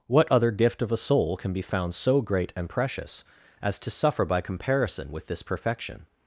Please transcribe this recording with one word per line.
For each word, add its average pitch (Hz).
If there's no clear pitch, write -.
What 143
other 117
gift 113
of 110
a 113
soul 95
can 95
be 92
found 90
so 135
great 95
and 87
precious -
as 101
to -
suffer -
by 90
comparison 95
with 78
this -
perfection -